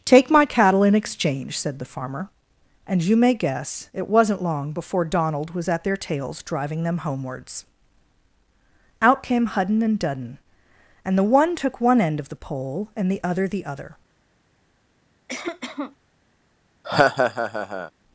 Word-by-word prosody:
"Take 255 +2 +8
my 300 -1 +8
cattle 200 -7 +5
in 200 +1 +6
exchange," 150 -10 -1
said 145 -3 -3
the 125 - -9
farmer; 135 +10 -9 0.6
and 185 -4 0
you 210 +6 +3
may 245 +2 +5
guess 135 - -4
it 185 0 -6
wasn't 215 -3 +4
long 155 -4 -3
before 175 +2 -3
Donald 160 -2 -2
was 175 0 -5
at 165 -1 -1
their 195 0 -1
tails 140 -9 -6
driving 155 +4 -5
them 170 +1 -2
homewards. 135 -5 -7 1.4
Out 255 +4 +6
came 240 -2 +1
Hudden 215 +1 0
and 220 -2 +1
Dudden, 130 -4 -6 0.7
and 190 0 +1
the 195 - +4
one 280 - +4
took 270 -5 -4
one 240 0 +5
end 155 -6 -1
of 145 -1 -9
the 155 - -10
pole, 145 +9 -7
and 190 -3 -1
the 195 - -4
other 180 +2 -1
the 190 -3 -6
other. 140 -2 -11
185 Hz, 140 wpm, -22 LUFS, 150-220 Hz, 1.4 s, Take